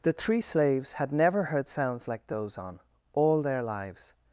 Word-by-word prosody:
The 165 - +3
three 225 +6 +1
slaves 140 - +2
had 140 -2 -4
never 175 +7 +3
heard 145 -4 -2
sounds 125 -4 -2
like 115 -3 -7
those 105 -2 -6
on 90 -2 -12 0.3
all 155 +1 +4
their 135 -3 -1
lives. 100 -5 -8
140 Hz, 180 wpm, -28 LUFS, 115-155 Hz, 0.3 s, all